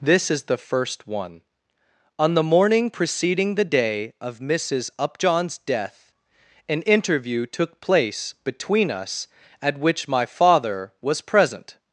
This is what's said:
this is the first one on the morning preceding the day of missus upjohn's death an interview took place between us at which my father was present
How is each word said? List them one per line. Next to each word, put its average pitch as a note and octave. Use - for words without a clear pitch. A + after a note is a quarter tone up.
this E3+
is D3
the B2
first -
one F#2
on D#3+
the E3
morning G#3
preceding F#3
the G#3
day A#2
of A#2+
missus C3+
upjohn's E3+
death -
an D#3+
interview C3
took -
place C#3
between F#3
us F#2+
at C#3+
which D#3+
my B2+
father A#2
was C#3+
present C#3+